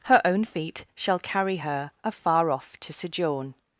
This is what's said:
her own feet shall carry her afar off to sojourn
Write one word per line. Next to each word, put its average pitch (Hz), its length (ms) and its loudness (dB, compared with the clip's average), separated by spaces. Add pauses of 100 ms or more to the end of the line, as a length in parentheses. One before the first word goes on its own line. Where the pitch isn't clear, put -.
her 254 200 6
own 190 180 4
feet 160 440 -6 (100)
shall 185 240 0
carry 190 380 -2
her 143 340 -6 (140)
afar 165 460 2
off - 300 -4
to - 120 -12
sojourn 147 640 -4 (260)